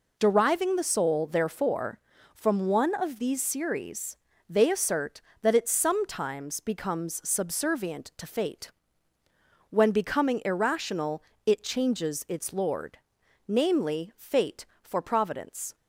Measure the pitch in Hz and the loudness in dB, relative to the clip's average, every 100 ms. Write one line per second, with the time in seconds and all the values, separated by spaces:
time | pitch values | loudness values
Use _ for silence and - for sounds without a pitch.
0 | _ _ 214 202 233 339 381 370 339 - | _ _ 4 6 4 2 0 0 0 0
1 | 165 156 156 165 160 - 285 147 120 - | 2 2 0 0 0 0 -2 -2 -6 -10
2 | _ _ - - 220 202 190 202 302 403 | _ _ -20 -2 0 2 2 2 2 0
3 | 349 226 247 262 - 262 330 165 87 - | -4 -4 -4 -2 -4 -4 -4 -4 -6 -10
4 | - - _ _ _ 180 262 381 - 170 | -12 -14 _ _ _ 4 4 4 0 -2
5 | 143 - _ _ 220 226 233 - 320 392 | -4 -10 _ _ 2 4 2 0 2 2
6 | 415 - 139 139 143 - - 202 196 165 | -2 -4 -6 -6 -8 -6 -6 -4 -2 -2
7 | 170 - - - 175 - 302 311 185 147 | -4 -6 -4 -2 -2 -2 -2 -2 -4 -8
8 | - - 170 - 180 - - _ _ _ | -14 -16 -8 -4 -4 -6 -18 _ _ _
9 | _ _ _ _ _ _ _ 202 214 208 | _ _ _ _ _ _ _ 4 6 4
10 | - 285 277 240 196 180 226 302 - 185 | 0 0 2 0 -2 0 0 0 -4 -4
11 | 151 156 _ _ - 208 - 254 254 220 | -2 -4 _ _ 0 0 0 0 0 0
12 | 160 147 - 170 - 185 185 98 76 - | -2 -4 -6 -6 -4 -2 0 -2 -6 -16
13 | _ _ _ _ - 214 330 339 156 156 | _ _ _ _ 0 2 4 2 2 -2
14 | 175 _ - 269 185 - - _ - 185 | -6 _ 0 2 2 -6 -20 _ -4 -4
15 | - 226 202 139 - - - - | 0 0 0 -4 -10 -10 -12 -12